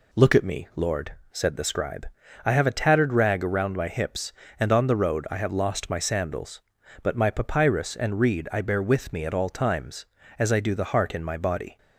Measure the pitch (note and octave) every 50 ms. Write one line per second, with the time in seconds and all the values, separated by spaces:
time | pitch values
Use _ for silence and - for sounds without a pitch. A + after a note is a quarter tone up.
0 | _ _ _ - C3 C3+ - - - F#2+ F2 - - - _ - E2+ E2+ D#2 D2
1 | D2 - - - - - _ - - F2 D#2 - D2+ - - E2+ D2+ C#2 - -
2 | - - _ _ _ - - - - A2+ B2 C#3 C#3 C3+ - - - D#3 D#3 D#3
3 | D#3 C#3 B2 A#2 A2 G#2+ G2 F2+ F#2 F2+ F#2 F#2+ G2 G2 F#2+ F#2 E2+ E2+ - -
4 | G#2+ - _ - - - _ - - - - _ A2+ G#2+ A2 A#2 B2+ B2+ B2 G#2
5 | G2 E2+ D#2 D#2 D2 - - F#2+ G#2+ F#2 F#2+ F#2+ G2 G2 G2 - - - F#2 E2
6 | - - A2+ G2+ F#2 D#2+ C#2+ B1 - - - - _ _ _ _ _ - - -
7 | - G2 - A#2+ A2 G#2+ - - A#2 - - D3+ D#3 D3 G#2 D#2+ - - - -
8 | A#2 G#2+ G2+ G2 A#2+ B2 G2+ E2 D#2+ - - G#2+ G2 G#2+ G2+ G2+ G2 G2+ C3 C3+
9 | - - - E2+ D#2 D#2+ - F#2 F#2 F#2 - - C3+ A#2 F#2 D#2+ B1+ B1+ - -
10 | - _ _ _ - - - - A#2 G#2+ A#2 G#2+ G2+ A2 G2 - F#2 - - A#2+
11 | F#2+ - - E2+ E2 E2 D#2+ E2 F2+ F#2 F2+ - - - - _ _ _ _